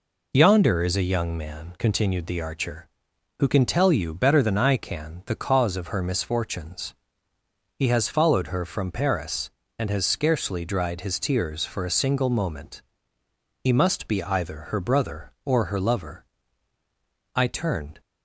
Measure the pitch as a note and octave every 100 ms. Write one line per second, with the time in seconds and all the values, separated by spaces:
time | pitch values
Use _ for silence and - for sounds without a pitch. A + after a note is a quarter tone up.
0 | _ _ _ C3 E3+ G#3+ D3+ E2+ F2 F#2
1 | F2+ F#2 E2+ E2 D2+ D#2 E2 - A2+ -
2 | G2+ F#2 F2 F2 D#2+ D#2+ - D#2+ - _
3 | _ _ _ _ C3+ C#3 B2 F3 F#3+ C3+
4 | E2+ D#2+ B2+ D3+ A2 G2 C3 C3+ - D#2+
5 | D#2 E2+ - - - C3+ A#2 F#2 E2+ G2+
6 | F2+ F2+ - A#2+ A2+ - D#2 F2 - _
7 | _ _ _ _ _ _ _ _ C3 A#2+
8 | - - E3 G#2+ E2+ F#2 F2+ - F#2 -
9 | C#3+ F2+ D#2+ - - _ _ - G#2+ G2+
10 | - - D#3 D#3+ - F2+ E2+ F#2+ F2 E2+
11 | G2 - - B2+ E2 D#2 - - F2+ -
12 | C3+ C#3 C3 A#2+ F#2 D2 C#2+ - _ _
13 | _ _ _ _ _ _ C3 B2 F3+ -
14 | - G2+ F2+ F#2+ E2+ D#2 - G#2 F#2 C3+
15 | G#2+ D2 - _ - B2+ F#2 G2 G2 A#2
16 | D#2 E2 _ _ _ _ _ _ _ _
17 | _ _ _ - B2+ - E3+ G2 D2 -
18 | _ _